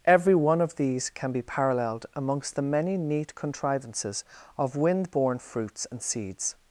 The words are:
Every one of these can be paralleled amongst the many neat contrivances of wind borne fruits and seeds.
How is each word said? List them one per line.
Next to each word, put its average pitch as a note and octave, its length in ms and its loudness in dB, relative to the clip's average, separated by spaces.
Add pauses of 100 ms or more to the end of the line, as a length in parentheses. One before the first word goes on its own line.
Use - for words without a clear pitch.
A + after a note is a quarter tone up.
Every F3+ 280 8
one D#3+ 280 4
of E3 160 -2
these C3 340 0
can C3+ 200 -6
be B2 120 -4
paralleled A#2+ 720 0
amongst C#3 400 -4
the C#3+ 80 0
many D#3 340 0
neat D3+ 380 -2
contrivances C3+ 880 -4 (340)
of C3+ 180 -2
wind F3 360 2
borne C3 260 0
fruits - 540 -6
and A#2+ 100 -10
seeds. - 540 -6 (160)